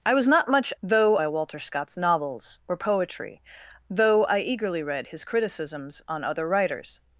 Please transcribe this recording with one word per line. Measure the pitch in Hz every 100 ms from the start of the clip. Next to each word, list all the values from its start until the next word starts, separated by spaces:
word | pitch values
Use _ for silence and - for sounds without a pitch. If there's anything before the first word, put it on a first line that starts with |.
I | 214
was | 269 254
not | 320 -
much | 269 - -
though | 185 220 214
by | 214 151
Walter | 156 156 151
Scott's | - 147 151 -
novels | 175 165 143 120 - - -
or | 175
poetry, | 214 196 175 - 104 98 _ - - - _
though | 190 220 214
I | 208 208
eagerly | - 247 208 170
read | 147 143 120
his | 160
criticisms | - 226 220 - 151 151 139 - -
on | 156
other | 127 160 160
writers. | 196 185 135 - - _